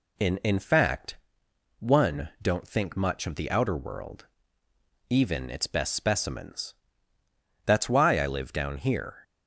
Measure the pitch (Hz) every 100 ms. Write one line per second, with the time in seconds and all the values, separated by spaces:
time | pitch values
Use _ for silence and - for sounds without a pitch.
0 | _ _ 98 95 107 98 - 160 87 64
1 | - - _ _ _ _ _ _ 117 143
2 | 110 71 71 _ - 87 - 113 95 98
3 | 95 - - 76 80 101 120 87 - -
4 | - - - _ _ _ _ _ _ _
5 | _ 127 113 71 64 60 - 80 69 -
6 | - 104 - - - - - _ _ _
7 | _ _ _ _ _ _ - 107 - 123
8 | 160 95 69 69 65 76 71 69 131 98
9 | - - _ _